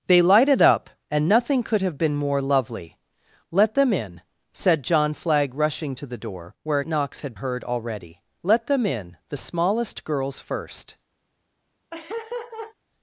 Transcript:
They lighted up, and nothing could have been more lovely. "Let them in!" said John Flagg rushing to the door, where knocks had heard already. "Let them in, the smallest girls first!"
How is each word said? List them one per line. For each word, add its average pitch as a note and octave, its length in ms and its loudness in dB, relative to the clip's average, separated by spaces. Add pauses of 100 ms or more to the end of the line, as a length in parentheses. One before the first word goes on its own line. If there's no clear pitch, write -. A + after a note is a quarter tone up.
They F3+ 160 6
lighted A3 380 6
up, C3+ 280 4 (220)
and D3+ 180 2
nothing B3 340 2
could G3+ 180 0
have F3 160 -2
been D3+ 180 0
more C#3+ 260 0
lovely. B2 560 -2 (540)
"Let G#3 240 2
them C4+ 180 2
in!" G2 280 -4 (300)
said D#3+ 320 0
John D3+ 300 2
Flagg D3 400 0
rushing D3 420 -2
to C3+ 120 -10
the A#2+ 100 -8
door, F#2 460 -10
where D3 220 0
knocks D3+ 360 -4
had B2 120 -8
heard B2 320 -6
already. A2 560 -6 (220)
"Let G#3+ 240 2
them C4+ 180 0
in, G#2 320 -4 (120)
the D3 80 -6
smallest G3 680 -4
girls C#3 340 -4
first!" - 580 -10 (2000)